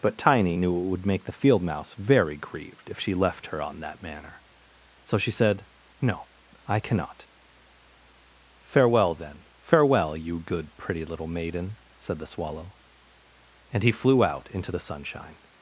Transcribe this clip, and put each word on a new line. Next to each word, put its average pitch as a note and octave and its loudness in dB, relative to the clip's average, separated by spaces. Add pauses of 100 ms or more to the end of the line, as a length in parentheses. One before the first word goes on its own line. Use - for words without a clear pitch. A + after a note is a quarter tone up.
But G#2+ 0
Tiny G2+ 4
knew F2+ 0
it F#2 -2
would F#2 -2
make F#2+ 0
the - -10
field A#2+ 4
mouse D#2 -6
very G2 2
grieved - -14
if - -12
she G2 -4
left F2+ -2
her D2+ -6
on D2 -8
that D#2 -12
manner, D2+ -14 (640)
so - 0
she A2+ -2
said, G#2 0 (340)
"No, - -2 (380)
I G#2+ 0
cannot." - -4 (1400)
"Farewell, A#2 4
then, D2 -12 (120)
farewell, C3 4
you E2 -6
good, E2 -6
pretty E2 -6
little D#2+ -8
maiden," E2+ -6 (220)
said E2+ -6
the D#2 -12
swallow; D#2+ -10 (920)
and A2 -2
he A#2+ 6
flew C3 4
out C#2+ -2
into F#2 -6
the F2 -8
sunshine. D#2 -12 (240)